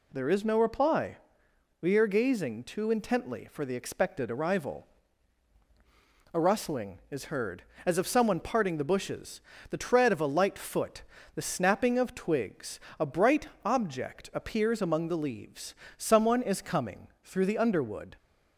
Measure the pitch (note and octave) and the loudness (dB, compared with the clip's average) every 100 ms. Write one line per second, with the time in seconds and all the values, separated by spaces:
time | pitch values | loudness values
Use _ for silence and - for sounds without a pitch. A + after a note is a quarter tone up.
0 | _ C3+ C3 G3+ G#3+ A3 A3+ - C#4+ A#3+ | _ -4 0 0 2 2 2 2 2 2
1 | G2 - _ _ _ _ _ _ E3 G#3 | -2 -8 _ _ _ _ _ _ 2 2
2 | A3 G3+ B3+ A#3+ C#3 A2 B2+ - A3 A3 | 4 2 2 0 -2 -6 -8 -4 0 -2
3 | - B3 B3 A2 - - C#3 B2 - - | 0 -2 -2 -10 -10 -8 -6 -4 -8 -2
4 | F#3 - A#2 A#2+ D#3+ G3 C3 D2 - _ | -2 0 -6 -2 0 0 -2 -10 -14 _
5 | _ _ _ _ _ _ _ _ _ _ | _ _ _ _ _ _ _ _ _ _
6 | _ _ _ F3 E3+ G#3+ - C#3+ G2+ E2+ | _ _ _ 2 2 2 -2 -6 -6 -12
7 | _ C#3 - D3 G#2+ F2+ - - - F3 | _ -12 -6 -6 -4 -8 -16 -4 -2 0
8 | F3 B3 A#3 E3+ - A#3 F#3+ D#3+ C#3 F#3+ | 2 2 2 0 0 0 0 -2 0 0
9 | - B2 - - - - - E3 - B3 | -2 -10 -10 -18 -20 -20 -12 -10 4 6
10 | B3 D#3+ D3+ D3+ G3 - - F3 A#2 - | 6 4 2 2 0 -2 -4 -4 -4 -8
11 | - - - - - - F3+ G#3+ B3 B3 | -20 -20 -12 -8 -8 0 2 2 0 0
12 | B3 - - D3 F#2+ - - - - - | -2 -4 -2 0 0 -10 -16 -16 -18 -6
13 | D3+ D#3 A3 D4+ - - G3 C4 F#3+ C3 | -4 4 4 4 -2 -8 -2 0 0 -6
14 | G#2 - - D3 - A3 A3 A#3 F3+ D#3+ | -8 -10 -10 -10 -4 0 0 2 0 0
15 | E3 E3+ D3+ G#2+ G2+ - - - - - | 0 -2 -2 -6 -14 -16 -16 -16 -20 -12
16 | - A3 A3 B3 A#3+ F#3+ - E3 A2+ F#2 | 4 6 6 2 0 -4 -2 -2 -2 -8
17 | - _ - F#3 F#3+ G#3+ A#3 F3+ A#2 F2 | -20 _ -8 0 0 2 2 2 -2 -6
18 | E2+ - _ _ _ | -10 -18 _ _ _